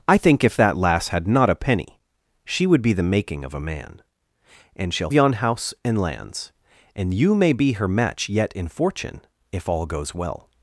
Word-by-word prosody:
I 190 - +8
think 155 -9 +4
if 115 -4 +4
that 105 -5 +4
lass 85 -2 +1
had 85 +1 -3
not 130 +4 +4
a - - +3
penny, - - -2 0.5
she 180 - 0
would 170 -6 +5
be 115 -1 +2
the 95 -3 -1
making 85 -6 -2
of 65 - -13
a 75 - -7
man; 75 0 -10 0.7
and 95 -2 -5
she'll 85 - -3
yon 140 -3 +5
house 115 +2 -2
and 115 -2 0
lands, 85 -8 -5 0.5
and 90 -2 -3
you 160 - +3
may 185 -7 +4
be 140 0 +1
her 105 -3 -3
match 115 +4 -1
yet 105 +1 -1
in 90 -3 -6
fortune 80 - -4 0.3
if 90 -2 -8
all 85 -1 -2
goes 75 -2 -7
well." 90 -1 -8
100 Hz, 205 wpm, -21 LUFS, 85-125 Hz, 0.7 s, I